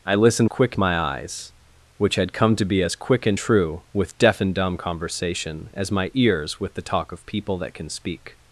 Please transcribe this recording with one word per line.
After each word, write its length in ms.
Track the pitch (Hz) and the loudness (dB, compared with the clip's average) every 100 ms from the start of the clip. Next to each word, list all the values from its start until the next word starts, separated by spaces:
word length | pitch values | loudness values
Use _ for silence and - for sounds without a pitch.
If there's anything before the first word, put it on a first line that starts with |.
I 120 | - | 0
listened 340 | 101 113 113 | 4 6 6
quick 320 | 113 - 123 - | 2 4 0 2
my 200 | 95 85 | 2 2
eyes, 540 | 78 67 80 - - _ _ _ _ _ | -2 -4 -10 -12 -16 _ _ _ _ _
which 180 | 101 | 0
had 180 | - 90 | 2 -2
come 220 | - 113 | 2 2
to 100 | 110 | 4
be 180 | 98 95 | 2 2
as 120 | 87 | 0
quick 320 | - - 127 117 | -4 0 0 2
and 100 | |
true 460 | 98 - 110 82 85 - | -2 2 2 2 -4 -6
with 240 | 101 90 - | -4 -4 4
deaf 240 | 113 - | 2 4
and 100 | 98 | -2
dumb 240 | 92 92 90 | 0 -2 -4
conversation 920 | 87 82 82 - 87 87 - 78 - | -6 -6 -8 -6 -4 -4 -8 -10 -12
as 180 | - 98 | -8 -2
my 200 | 98 92 | -2 -2
ears 480 | 131 120 85 73 - | 2 2 2 -4 -6
with 140 | 95 | -8
the 80 | - | -8
talk 300 | - 92 80 | -4 -4 -4
of 120 | 87 | -14
people 320 | - 107 101 92 | -8 -8 -4 -6
that 140 | 76 | -6
can 160 | - 78 | -10 -12
speak. 480 | - 92 80 - - _ | -8 -8 -10 -12 -20 _